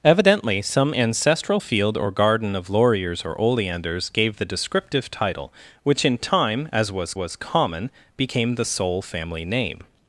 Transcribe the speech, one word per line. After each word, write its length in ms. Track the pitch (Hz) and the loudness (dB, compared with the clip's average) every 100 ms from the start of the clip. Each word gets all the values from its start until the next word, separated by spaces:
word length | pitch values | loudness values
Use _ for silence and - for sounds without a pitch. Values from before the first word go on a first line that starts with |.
Evidently 600 | 151 175 196 208 117 98 | 6 6 6 4 0 -2
some 320 | - - 143 | 0 2 2
ancestral 640 | 131 117 113 147 165 - 202 | 2 0 2 2 2 0 -2
field 400 | - 107 104 107 | 0 0 2 0
or 140 | 101 | -2
garden 440 | 95 104 110 107 | 2 2 4 0
of 140 | 98 90 | -4 -2
lauriers 560 | 104 123 104 90 87 | 2 4 2 -2 -4
or 140 | - - | -8 -2
oleanders 680 | 113 123 95 85 85 87 - | 0 0 -2 -4 -4 -4 -2
gave 280 | - 113 104 | 0 0 0
the 80 | |
descriptive 680 | 98 92 - 190 - 143 - | -6 -4 -2 -4 -2 -4 -4
title 420 | - 104 80 71 - - _ | -4 -4 -4 -10 -16 -20 _
which 220 | 143 139 | 0 2
in 120 | 147 120 | 2 0
time, 520 | - 190 120 113 156 | 0 2 2 -2 -2
as 200 | 110 104 | -2 0
was 240 | 95 85 | -2 -6
was 240 | 95 87 - | -4 -6 -8
common, 540 | - 170 123 82 113 _ _ - | -2 0 0 -2 -8 _ _ -6
became 380 | 123 127 117 117 | -2 0 0 -2
the 100 | 113 | -4
sole 340 | - 92 90 | -2 -2 -2
family 460 | - 87 82 82 82 | -4 -8 -6 -6 -4
name. 380 | 120 101 - - _ | -4 -4 -8 -18 _